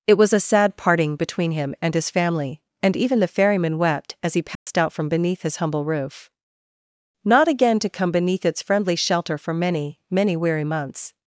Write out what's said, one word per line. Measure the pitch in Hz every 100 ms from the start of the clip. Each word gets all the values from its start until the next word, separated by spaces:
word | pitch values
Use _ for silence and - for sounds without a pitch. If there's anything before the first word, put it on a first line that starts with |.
| -
It |
was | 202 214
a | 208
sad | - 208 208 -
parting | - 170 151
between | 151 165 - 165
him | 156 139 -
and | 170
his | 160 -
family, | 180 175 165 139 151 _ _
and | 196
even | 180 240 247
the | 180
ferryman | - 196 202 165 160
wept | 170 147 - -
as | 175
he | 175
passed | - - - -
out | 160
from | - 151
beneath | 165 175 180
his | 160 -
humble | 160 151
roof, | 147 156 135 - - _ _ _ _ _ _ _ _ _
not | 208 247 320
again | 269 240 220
to | 202
come | - 180
beneath | 175 180 185
its | 170 -
friendly | - 202 185
shelter | 170 - 175 165 151
for | -
many, | 165 175 165 147 143 _
many | 185 202 165
weary | 165 156
months. | 151 156 139 - - _ _